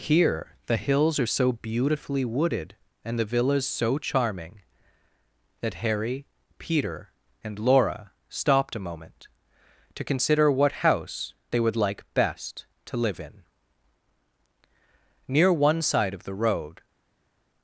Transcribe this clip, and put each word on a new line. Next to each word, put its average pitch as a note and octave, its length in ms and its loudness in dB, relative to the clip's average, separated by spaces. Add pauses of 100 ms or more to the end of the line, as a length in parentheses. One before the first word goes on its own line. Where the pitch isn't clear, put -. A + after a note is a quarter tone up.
Here D3 540 0 (100)
the A#2 120 0
hills C#3+ 420 0
are A#2+ 80 0
so B2+ 240 0
beautifully C3 720 -2
wooded, A#2+ 480 -2 (320)
and A#2 140 -2
the A2 100 0
villas C3 380 2
so B2 320 0
charming, G2+ 640 -4 (1000)
that A2+ 240 -6
Harry, A2+ 400 -2 (320)
Peter, G2 540 -4 (320)
and G#2 160 -8
Laura G#2+ 500 2 (180)
stopped - 480 0
a G2 120 -6
moment, D#2+ 400 -12 (680)
to - 100 -8
consider D3 480 2
what C#3 300 2
house G2+ 520 0 (180)
they A#2+ 80 0
would A2+ 160 2
like G#2 280 -2 (120)
best - 500 -2 (220)
to - 100 -6
live A2+ 220 -2
in. E2+ 240 -14 (1800)
Near E3 260 4
one D#3 300 2
side G#2 320 0
of F2 80 -14
the G2 100 -6
road F#2+ 480 -2 (840)